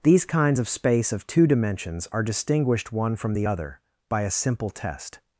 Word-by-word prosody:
These 170 Hz, +4 st, +7 dB
kinds 145 Hz, -5 st, +2 dB
of 120 Hz, -4 st, -1 dB
space 120 Hz, -3 st, +2 dB
of 100 Hz, -2 st, -5 dB
two 165 Hz, 0 st, +5 dB
dimensions 100 Hz, -, -1 dB
are 115 Hz, +2 st, -1 dB
distinguished 120 Hz, +2 st, 0 dB
one 115 Hz, 0 st, -2 dB
from 110 Hz, 0 st, -4 dB
the 105 Hz, 0 st, -1 dB
other 75 Hz, -10 st, -5 dB, 0.3 s
by 110 Hz, -2 st, 0 dB
a 100 Hz, -, -2 dB
simple 115 Hz, 0 st, -1 dB
test. -, -, -10 dB
115 Hz, 190 wpm, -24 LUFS, 105-130 Hz, 0.3 s, These